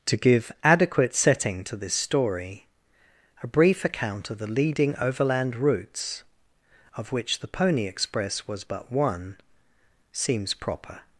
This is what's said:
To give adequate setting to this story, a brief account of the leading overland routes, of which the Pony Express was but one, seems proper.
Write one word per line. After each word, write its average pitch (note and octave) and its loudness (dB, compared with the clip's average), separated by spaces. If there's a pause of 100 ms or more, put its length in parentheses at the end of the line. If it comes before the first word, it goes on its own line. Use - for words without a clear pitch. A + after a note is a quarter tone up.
To A#2 0
give B2 4 (120)
adequate E3 4
setting G2 2
to - -8
this G2 -6
story, G2 -2 (760)
a B2+ -10
brief E3+ 4
account G2+ -4
of G#2+ -8
the G#2+ -6
leading C#3+ 2
overland C3 0
routes, A#2 -2 (720)
of A2+ -8
which - -4
the C#3 -10
Pony D#3 0
Express - -4
was G2+ -8
but - -10
one, G2 -2 (760)
seems G#2+ -2
proper. - -8 (200)